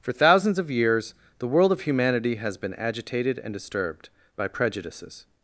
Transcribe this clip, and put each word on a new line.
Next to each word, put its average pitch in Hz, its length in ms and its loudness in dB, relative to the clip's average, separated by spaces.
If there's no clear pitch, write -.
For - 100 -6
thousands 185 460 6
of 170 140 -4
years 113 420 0
the 123 60 -4
world 175 260 4
of 185 100 0
humanity 123 540 0
has 104 200 -6
been 95 180 -6
agitated 117 640 -4
and - 140 -8
disturbed 95 560 -6
by 98 140 -4
prejudices. 95 800 -6